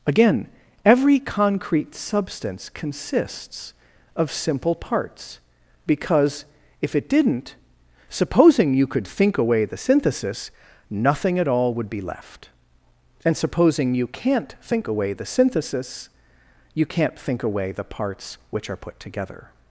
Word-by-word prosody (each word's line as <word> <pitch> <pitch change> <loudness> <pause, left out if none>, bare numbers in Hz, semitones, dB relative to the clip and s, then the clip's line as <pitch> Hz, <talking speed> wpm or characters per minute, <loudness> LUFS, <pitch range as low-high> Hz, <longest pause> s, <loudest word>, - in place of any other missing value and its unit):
Again, 225 0 +4 0.4
every 265 +6 +7
concrete 200 - 0
substance 190 - -4
consists 145 -2 -6 0.4
of 165 -4 -1
simple 160 +2 -1
parts, 60 - -6 0.5
because, 145 -2 +1 0.4
if - - -3
it 145 - -1
didn't, 300 +3 +2 0.5
supposing 275 - +6
you 135 +1 +3
could 130 -7 -3
think 200 - +1
away 115 -2 +3
the - - -10
synthesis, 260 - 0 0.4
nothing 140 - +1
at 180 -3 +1
all 125 -1 +2
would 115 -2 -4
be 105 0 -7
left; 90 - -12 0.7
and 165 -1 +2
supposing 160 -5 +2
you 125 -1 0
can't 255 - -2
think 230 -2 -3
away 105 -2 -2
the - - -10
synthesis, 155 - -1 0.6
you 155 -1 0
can't 160 0 -1
think 125 -3 -5
away 100 -4 -2
the 100 - -7
parts 100 -1 -8
which - - -6
are - - -7
put - - -15
together. - - -10
145 Hz, 130 wpm, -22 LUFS, 120-200 Hz, 0.7 s, every